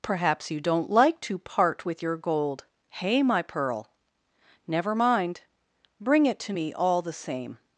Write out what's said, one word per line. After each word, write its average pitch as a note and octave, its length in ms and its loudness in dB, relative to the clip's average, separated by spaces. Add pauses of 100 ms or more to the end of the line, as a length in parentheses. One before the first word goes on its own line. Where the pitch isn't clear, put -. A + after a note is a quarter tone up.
Perhaps E3+ 480 -2
you D3+ 100 -4
don't E3 300 0
like C4 320 4
to F#3+ 160 -6
part - 480 0
with E3+ 180 -6
your E3 160 -2
gold, D3 480 -2 (240)
hey, A3 320 0
my A#3 200 4
pearl? B2+ 480 -4 (760)
Never E3+ 280 -2
mind, A3 460 2 (580)
bring C#4+ 260 4
it B3 160 0
to - 120 -6
me D#3+ 240 -4
all F3+ 280 2
the E3+ 100 -8
same. B2+ 460 -8 (200)